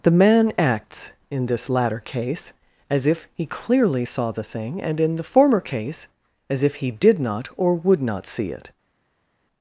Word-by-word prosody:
The 170 - +6
man 220 +5 +6
acts 125 -11 -1 0.2
in 130 -3 -3
this 120 +1 -3
latter 120 -3 0
case 125 +7 -6 0.4
as 140 -1 0
if 165 +2 +1
he 170 - -5
clearly 200 - +1
saw 120 -2 -2
the 110 0 -7
thing, 115 - -8
and 160 -1 -3
in 160 0 +2
the 165 - -5
former 260 - +5
case 145 +1 -6 0.4
as 135 0 -1
if 145 0 +2
he 130 -3 -4
did 205 - +4
not 120 -1 -4
or 180 -1 +2
would 180 -2 +2
not 110 -7 -4
see - - -4
it. - - -13
140 Hz, 180 wpm, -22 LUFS, 120-175 Hz, 0.4 s, The